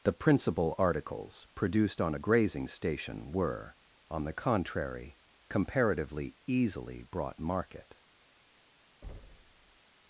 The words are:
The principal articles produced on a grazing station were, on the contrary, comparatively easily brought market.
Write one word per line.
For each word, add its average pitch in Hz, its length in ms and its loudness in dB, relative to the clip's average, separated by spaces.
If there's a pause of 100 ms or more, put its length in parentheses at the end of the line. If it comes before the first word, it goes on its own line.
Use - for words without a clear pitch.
The 98 100 4
principal 87 640 4
articles 78 720 0
produced 107 480 2
on 82 160 2
a 71 60 -2
grazing 95 500 2
station 67 640 -6
were, 65 440 -2 (340)
on 80 140 -2
the 78 80 -4
contrary, 73 840 -2 (320)
comparatively 80 880 0 (100)
easily 71 580 -2
brought 73 360 -6
market. 87 560 -6 (2250)